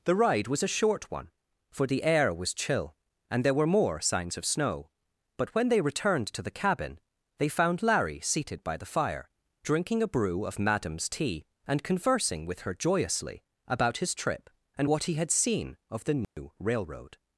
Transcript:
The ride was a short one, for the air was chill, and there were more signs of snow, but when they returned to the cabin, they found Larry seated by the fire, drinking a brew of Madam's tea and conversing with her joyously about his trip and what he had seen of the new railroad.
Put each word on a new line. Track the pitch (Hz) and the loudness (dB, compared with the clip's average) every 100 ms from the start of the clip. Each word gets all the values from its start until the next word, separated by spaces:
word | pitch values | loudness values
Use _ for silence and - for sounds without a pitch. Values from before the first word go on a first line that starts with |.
The | - | 2
ride | 190 233 120 107 | 4 4 4 2
was | 143 | 0
a | 190 - | 0 2
short | 220 196 - | 2 2 -4
one, | 73 - _ _ _ _ | -10 -10 _ _ _ _
for | - | -2
the | 135 135 | 0 2
air | 156 160 123 | 4 4 4
was | 85 90 | 0 -4
chill, | - - 127 73 _ _ _ _ | -4 0 0 -2 _ _ _ _
and | 120 | 2
there | 131 | 2
were | 135 156 | 4 4
more | 202 131 78 | 4 2 0
signs | - 95 87 | 0 0 -2
of | - | -4
snow, | - - 139 76 73 _ _ _ _ - | -2 0 0 -2 -8 _ _ _ _ -4
but | 123 | -2
when | 220 247 | 0 2
they | 226 | 4
returned | 143 - 208 165 101 | 2 0 0 0 0
to | - | -6
the | 90 - | -8 -2
cabin, | 202 180 69 - _ _ _ _ | -2 0 -4 -10 _ _ _ _
they | 147 | -2
found | - 170 175 | 2 2 2
Larry | 226 208 87 73 | 2 2 0 -4
seated | - 165 - 87 | -2 -2 -2 -6
by | - 80 | -4 -6
the | 95 | -4
fire, | 165 135 71 - _ _ _ | -2 -2 -4 -10 _ _ _
drinking | - 156 180 226 | 0 0 2 0
a | 220 | 2
brew | 131 101 87 | 2 2 0
of | 95 - | -2 0
Madam's | 104 107 85 80 - | 2 2 0 -6 -6
tea | - 147 80 - _ - | -2 -2 -4 -10 _ -4
and | 143 | -4
conversing | - 185 262 262 - 78 82 | 0 0 2 0 0 -4 -6
with | 87 | -6
her | 101 | -6
joyously | 90 156 190 90 - 71 50 _ _ - | -2 0 0 0 -2 -6 -12 _ _ -6
about | 127 120 117 | 0 0 0
his | - | -4
trip | - - 80 - _ _ | -2 -4 -4 -10 _ _
and | - | -2
what | 143 151 | 2 2
he | - | 0
had | 156 165 | -2 0
seen | - 254 202 67 65 _ | 2 2 0 -4 -10 _
of | 113 | -6
the | - | 0
new | 147 101 - 71 _ | 0 -2 -6 -14 _
railroad. | 95 117 85 65 60 - _ | -2 0 -2 -8 -12 -20 _